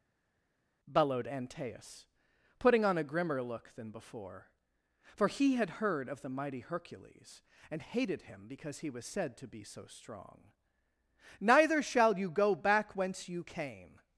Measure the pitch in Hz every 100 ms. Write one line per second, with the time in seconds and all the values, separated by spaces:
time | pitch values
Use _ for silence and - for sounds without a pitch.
0 | _ _ _ _ _ _ _ _ - 139
1 | 147 127 113 135 123 - 127 101 - -
2 | - _ _ _ _ _ 247 233 208 170
3 | 143 160 175 135 123 113 - - 110 110
4 | - 120 95 95 - _ _ _ _ _
5 | - - 202 - 277 254 196 - 214 156
6 | 127 139 135 131 143 135 - 170 - 98
7 | 107 - - - _ _ - 156 131 226
8 | 254 143 - 98 104 139 151 139 156 120
9 | - 208 156 117 117 113 101 - - -
10 | - 104 - - 101 _ _ _ _ _
11 | _ _ - - 202 269 311 311 - 247
12 | 226 185 190 156 208 180 196 208 214 190
13 | 190 190 - 175 160 180 143 98 85 76
14 | _